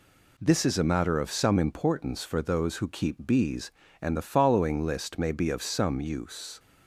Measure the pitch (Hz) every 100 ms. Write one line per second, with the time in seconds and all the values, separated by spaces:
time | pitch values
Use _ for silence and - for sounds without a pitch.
0 | _ _ _ _ 104 160 139 95 80 87
1 | 87 80 71 - 113 98 78 - 151 160
2 | 65 62 - 82 78 85 85 - 95 -
3 | 82 67 71 127 82 62 - _ - _
4 | 82 82 - 139 139 117 80 76 78 71
5 | - - 82 76 82 67 - - 95 67
6 | 76 71 58 - - - _ _